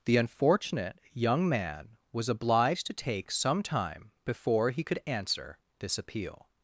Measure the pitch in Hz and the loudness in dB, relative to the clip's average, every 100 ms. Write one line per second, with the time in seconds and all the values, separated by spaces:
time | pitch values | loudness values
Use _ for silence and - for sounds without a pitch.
0 | - 120 117 - 139 196 - 139 92 - | 4 2 2 2 4 4 2 -4 -6 -10
1 | _ 120 113 139 185 123 87 76 - - | _ -2 2 2 2 0 -2 -8 -14 -20
2 | _ 113 117 113 117 113 123 180 - - | _ -4 -2 -2 4 4 4 0 -6 -6
3 | - 101 - - 131 180 196 135 87 78 | -4 -4 -4 -2 0 0 0 -2 -2 -8
4 | 110 _ - 120 - 110 120 131 156 - | -18 _ -6 -4 2 2 2 0 -4 -4
5 | - 117 98 - 67 - _ _ 101 - | -2 -4 -2 -4 -6 -16 _ _ -4 -4
6 | - 113 87 - - _ | -4 -6 -6 -10 -20 _